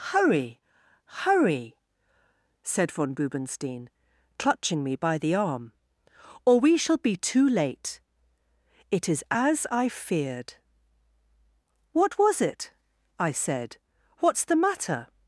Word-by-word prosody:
"Hurry, 145 - +2 0.5
hurry!" 190 - +1 0.9
said - - 0
Von 140 -3 -3
Boobenstein, 135 -3 -6 0.5
clutching 155 -5 0
me 135 -1 -3
by 165 +2 -1
the 155 +3 0
arm, 130 - -3 0.7
"or 245 -1 +7
we 305 +6 +6
shall 325 0 +2
be 245 -8 0
too 260 +9 +3
late. 155 - -2 0.9
It 195 -4 -1
is 160 -5 0
as 295 +6 +2
I 240 +1 +1
feared." 140 - -5 1.4
"What 390 +5 +2
was 415 -2 +4
it?" - - -3 0.5
I - - 0
said; - - -3 0.4
"what's 335 -2 +3
the 335 - +2
matter?" 380 +4 0
185 Hz, 115 wpm, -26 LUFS, -, 1.4 s, or